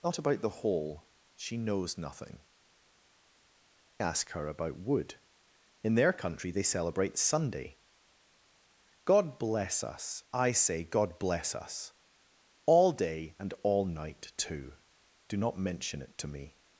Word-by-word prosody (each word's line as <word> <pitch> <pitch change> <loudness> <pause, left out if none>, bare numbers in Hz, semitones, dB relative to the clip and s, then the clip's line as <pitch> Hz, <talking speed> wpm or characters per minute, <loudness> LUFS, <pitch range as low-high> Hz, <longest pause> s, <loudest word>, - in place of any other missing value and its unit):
Not 175 0 0
about 145 -1 +1
the 110 - 0
whole. 75 -5 -3 0.3
She 115 - -6
knows 100 -6 -2
nothing. - - -11 1.6
Ask - - 0
her 75 - -6
about 75 -1 -6
wood. - - -1 0.7
In 110 +1 +3
their 180 +10 +6
country 90 - -6
they 100 +1 -1
celebrate 90 +2 +1
Sunday. 155 -7 +2 1.3
God 190 -5 +5
bless 110 -4 0
us - - -6
I 125 -1 +3
say 85 -7 +5
God 90 +2 0
bless 90 -3 0
us - - -7 0.7
all 175 +3 +9
day 80 - -4
and 95 0 -7
all 100 -1 +3
night 75 -4 -8
too. 70 -5 -4 0.5
Do 105 - -4
not 115 +1 -1
mention 90 -6 -4
it - - -17
to - - -4
me. 70 0 -13
95 Hz, 130 wpm, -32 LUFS, 80-115 Hz, 1.6 s, all